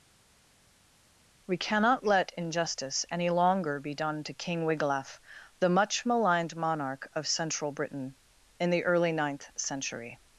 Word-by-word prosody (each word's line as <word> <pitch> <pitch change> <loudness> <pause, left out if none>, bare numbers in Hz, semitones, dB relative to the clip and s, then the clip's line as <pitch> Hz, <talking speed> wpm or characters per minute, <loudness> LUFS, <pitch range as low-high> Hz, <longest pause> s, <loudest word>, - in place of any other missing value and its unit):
We 180 -2 -1
cannot 220 +6 +3
let 195 -4 +4
injustice 165 -5 -2
any 175 +1 0
longer 175 -4 +2
be 145 +1 -7
done 155 +1 -3
to 150 - -8
King 165 +2 -4
Wiglaf, 145 -4 -1 0.4
the 180 -1 +3
much 200 +6 +3
maligned 175 -9 +2
monarch 160 -5 -3
of 155 -2 -4
central 155 -2 0
Britain 135 -2 -7 0.4
in 175 - +1
the 175 -1 +2
early 175 -1 +3
Ninth 145 -3 -3
Century. 125 -3 -5
160 Hz, 135 wpm, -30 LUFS, 145-175 Hz, 0.4 s, let